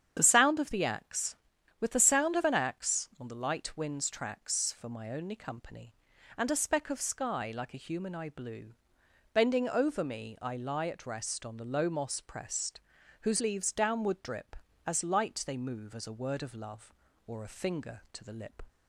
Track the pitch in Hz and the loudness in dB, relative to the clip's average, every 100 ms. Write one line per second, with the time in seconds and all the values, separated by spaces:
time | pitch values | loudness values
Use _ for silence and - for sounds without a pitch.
0 | _ - 175 240 277 311 277 208 143 107 | _ 6 10 10 8 6 0 0 0 0
1 | _ - - - _ _ _ _ 226 247 | _ -6 -6 -8 _ _ _ _ 0 6
2 | - 277 311 339 320 208 131 - - - | 8 8 4 4 4 4 2 -2 -2 -2
3 | - - 123 117 127 160 - - 151 143 | -4 -10 -10 -4 -2 -2 -4 -4 -4 -2
4 | - - 113 107 - - - - 117 117 | -6 -4 -8 -8 -4 -2 -2 -6 -10 -8
5 | 110 139 180 214 - 117 - 110 117 _ | -6 -6 -6 -8 -10 -10 -12 -16 -16 _
6 | _ _ - - 240 294 - 302 - 277 | _ _ -18 -4 0 0 2 0 0 -4
7 | - - 262 160 110 113 127 139 - 170 | -4 -2 -2 -2 -2 -6 -8 -10 -6 -6
8 | 190 170 160 143 123 110 110 - _ _ | -4 -6 -8 -8 -10 -10 -14 -20 _ _
9 | _ _ _ 220 233 254 247 - 294 285 | _ _ _ 4 6 4 2 4 2 2
10 | 151 113 110 110 123 123 127 147 165 - | -4 -4 -8 -8 -6 -4 -4 -2 -2 -6
11 | 127 113 - - 117 113 117 139 170 160 | -8 -6 -6 -6 -8 -8 -2 2 2 0
12 | 135 - - - - - - - _ _ | -2 -6 -8 -12 -6 -4 -4 -8 _ _
13 | - - 214 214 226 202 190 - 214 233 | -20 -4 0 2 0 0 -2 2 2 2
14 | 208 190 - 113 - - _ _ - 165 | 0 0 -4 -8 -8 -16 _ _ -2 -2
15 | 170 190 220 - - 131 127 117 107 113 | 2 2 2 -4 -4 -4 -4 -6 -8 -10
16 | 110 110 127 139 139 117 107 104 - _ | -10 -6 -2 -2 -4 -8 -10 -10 -16 _
17 | _ _ - 113 104 - 190 170 117 110 | _ _ -10 -8 -8 -4 -2 -2 -4 -12
18 | - - 107 113 107 - - _ | -16 -16 -12 -10 -12 -12 -16 _